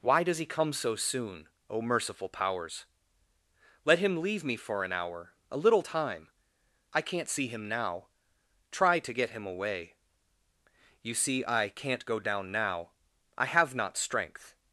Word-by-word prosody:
Why 165 +1 +6
does 175 -2 +1
he 160 - -2
come 160 -1 0
so 130 -5 0
soon? 100 -11 -2 0.2
O 110 - -3
Merciful 115 -4 0
Powers! 95 -1 -3 1.0
let 170 - +8
him 190 -4 +2
leave 195 +2 -1
me 130 -5 0
for 100 -2 -3
an 95 - -4
hour; 85 -1 -5 0.2
a 130 - -4
little 220 +5 +6
time. 150 - -4 0.6
I - - +4
can't 170 -3 -4
see 135 -3 0
him 110 -3 -8
now; 110 -7 -3 0.6
try 175 -3 +5
to 125 - -7
get 125 -1 0
him 110 -2 -10
away. 95 -2 -5 1.1
You 115 +1 -5
see 130 +1 +3
I 115 -3 +2
can't 125 +4 -3
go 110 - -1
down 100 -3 -2
now; 95 -6 -1 0.5
I - - +3
have 170 -6 +5
not - - -2
strength. - - -2
115 Hz, 165 wpm, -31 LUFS, 95-160 Hz, 1.1 s, let